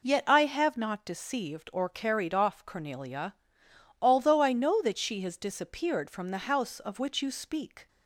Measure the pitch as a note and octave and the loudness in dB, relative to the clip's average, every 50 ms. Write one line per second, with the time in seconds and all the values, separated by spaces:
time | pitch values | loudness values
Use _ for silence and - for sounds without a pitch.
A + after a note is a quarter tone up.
0 | - B3 C#4+ C4+ - - C#4 D4 D4+ C#4 C#4 C#4+ D4+ D4+ - A#3+ A3+ G#3+ G#3+ G#3 | 2 2 2 2 6 6 6 6 6 4 2 2 2 2 2 0 -4 -4 -6 -8
1 | _ - F3 - - - - B3 F#3+ C#3+ D3+ D#3 _ - - F#3 F3+ F3+ _ - | _ -10 -10 -10 -8 -8 -6 -6 -6 -6 -8 -10 _ -8 -4 -4 -4 -4 _ -4
2 | - A3 A3 G#3+ F#3 E3 F#3+ F#3+ G#3 G3+ - - _ - - F#3 D#3 D3 C3 B2+ | -2 0 0 0 0 0 2 2 2 2 0 -6 _ -12 -10 -10 -8 -8 -8 -10
3 | C#3 B2+ B2+ C#3 D#3+ G3 - _ _ _ _ _ _ _ - - _ _ _ _ | -10 -8 -8 -8 -8 -8 -10 _ _ _ _ _ _ _ -20 -20 _ _ _ _
4 | - B3+ B3+ C4 B3+ D4+ D4+ D4+ C#4+ C4+ B3+ A#3 C4 D4+ G4+ A4+ F4+ A3+ F#3+ - | 4 6 6 6 6 4 6 6 6 4 2 2 2 2 2 2 2 0 -2 -2
5 | - - A3+ G3 F#3 F3+ F3 - - G3+ - - - _ - - E4+ F4 D4 F3+ | -6 -6 -6 -6 -6 -6 -8 -6 -8 -8 -6 -8 -10 _ -8 -4 -2 -2 -2 -2
6 | C#3+ - - - F3+ F#3 F#3+ F#3+ - A#3 C#4+ C#4 A#3+ - - - - G#3 G3 - | -4 -6 -8 -8 -6 -6 -6 -6 -4 -2 -2 -2 -2 -4 -8 -12 -12 -10 -6 -6
7 | B3+ C#4 - - C#4+ C#4 B3+ - - _ D#4+ D#4 - - _ - - _ _ _ | -6 -4 -4 -4 -4 -4 -6 -8 -10 _ -6 -6 -6 -8 _ -20 -20 _ _ _
8 | _ | _